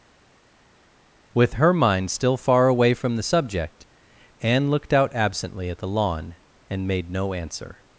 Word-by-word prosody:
With 120 0 +3
her 170 +3 +5
mind 100 - +2
still 130 +6 +1
far 125 0 +4
away 120 -1 +4
from 120 -1 -3
the 110 - -3
subject, 105 - -2 0.5
Anne 130 +5 +2
looked 150 +1 -2
out 135 -1 +4
absently 95 -4 -3
at 90 - -9
the - - -8
lawn, 90 -5 -3 0.3
and 95 -1 -5
made 90 -2 -3
no 95 +1 -4
answer. 85 -4 -10
110 Hz, 150 wpm, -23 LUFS, 95-130 Hz, 0.5 s, her